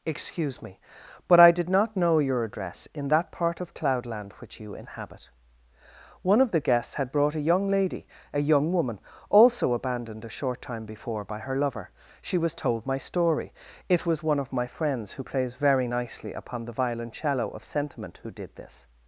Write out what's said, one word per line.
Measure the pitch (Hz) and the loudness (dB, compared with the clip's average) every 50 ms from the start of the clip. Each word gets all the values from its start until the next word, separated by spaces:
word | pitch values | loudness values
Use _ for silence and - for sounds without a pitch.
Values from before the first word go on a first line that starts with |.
| _ | _
Excuse | 160 147 - - - - 175 156 143 131 - - | -4 -2 0 -2 -2 -2 -2 -4 -4 -4 -6 -10
me, | 101 92 _ _ - - - - - - - _ | -14 -14 _ _ -20 -20 -20 -20 -20 -20 -20 _
but | - 180 170 | 6 10 10
I | 175 170 | 10 10
did | 165 175 165 170 | 8 6 0 2
not | 185 190 220 220 - | 2 2 2 2 0
know | 190 175 170 165 | 0 2 4 4
your | 156 143 135 131 123 113 | 4 2 2 0 0 -2
address | 104 - 107 98 87 - - - - _ | -2 -4 -6 -6 -4 -4 -4 -6 -6 _
in | 151 139 139 | -6 0 2
that | 151 160 175 - | 2 2 0 -2
part | - - 175 170 170 - | -6 -2 -2 -2 -2 -4
of | 180 - _ | -10 -10 _
cloudland | - 165 143 131 123 117 120 113 107 101 101 - | -4 -2 0 0 0 -2 -6 -8 -8 -8 -10 -12
which | - - - - - | -16 -14 -14 -12 -12
you | 107 104 98 | -10 -10 -10
inhabit. | - 123 - - 113 107 - 90 98 - - _ _ _ _ _ _ _ _ _ _ - - - - - - - - - | -10 -10 -12 -10 -10 -10 -10 -12 -18 -18 -20 _ _ _ _ _ _ _ _ _ _ -20 -20 -20 -20 -20 -20 -20 -6 0
One | 180 202 240 | 2 4 4
of | 262 226 | 4 4
the | - 156 | 2 0
guests | - - 123 120 117 - - | 2 2 2 2 2 -2 -2
had | - 135 127 | -2 -4 -2
brought | - 147 143 147 147 | 2 2 2 2 0
a | 156 143 156 | -2 0 2
young | 170 190 202 196 | 2 2 2 0
lady, | 196 196 196 175 135 - - _ - - - - - | 2 2 2 0 -2 -6 -10 _ -20 -20 -20 -4 -4
a | 147 | -2
young | 147 143 156 139 147 165 180 | 2 4 4 4 4 2 0
woman, | 180 147 123 110 101 _ - - - - _ | 0 0 -2 -4 -8 _ -20 -20 -20 -4 _
also | - 208 226 247 - - 170 131 120 | 8 8 8 8 6 2 0 0 0
abandoned | 117 - 127 123 120 120 117 110 110 110 | 0 -2 -2 -4 -4 -4 -8 -8 -10 -10
a | 113 - | -10 -8
short | - 147 127 123 - | -4 -4 -4 -4 -4
time | - - 120 113 110 | -8 -8 -8 -8 -6
before | 110 110 - - 123 113 107 101 | -10 -12 -10 -6 -6 -4 -4 -4
by | - 107 | -6 -8
her | 107 104 135 131 | -8 -6 -4 -2
lover. | 135 143 139 - 110 90 - _ _ - - - - | 0 0 0 -2 -6 -10 -10 _ _ -20 -20 -20 -10
She | - - - 175 | -6 -2 0 0
was | 160 165 - | 0 0 -2
told | - - 139 117 113 107 | 0 -2 0 -2 0 -2
my | 135 135 | -4 -2
story; | 135 - - - 175 170 170 160 127 82 - _ - - - - - - _ | -2 -2 -2 0 0 2 2 2 0 -4 -8 _ -20 -20 -20 -20 -20 -2 _
it | 180 170 - | 0 0 2
was | 170 165 - 156 | -2 -2 0 0
one | 156 151 143 | 0 0 0
of | 139 - | -2 -2
my | 131 127 123 | -2 -4 -4
friends | - - - 160 151 135 120 107 - - - | -4 -4 -2 -2 0 0 -2 -4 -8 -8 -10
who | 123 | -10
plays | - - 135 131 123 117 | -4 -2 -2 -2 -2 -4
very | - 143 143 139 131 127 | 0 2 2 4 2 2
nicely | 120 120 123 123 120 - - - 104 | 0 -2 -4 -2 -2 -6 -6 -6 -6
upon | - - - - - 117 117 | -8 -8 -8 -6 -8 -6 -6
the | 113 | -6
violoncello | 113 131 127 123 117 117 117 117 - - - 151 139 131 113 101 | -4 -2 -2 -2 -2 -4 -6 -8 -8 -4 -2 -2 0 0 -2 -4
of | - - - | -4 -6 -6
sentiment | - - 151 147 147 - 117 104 87 - - | -2 -2 -2 -4 -4 -6 -10 -10 -10 -10 -12
who | - 113 | -12 -12
did | 98 - 98 85 _ | -10 -8 -12 -10 _
this. | - - - - - - _ _ _ _ | -16 -16 -14 -16 -18 -20 _ _ _ _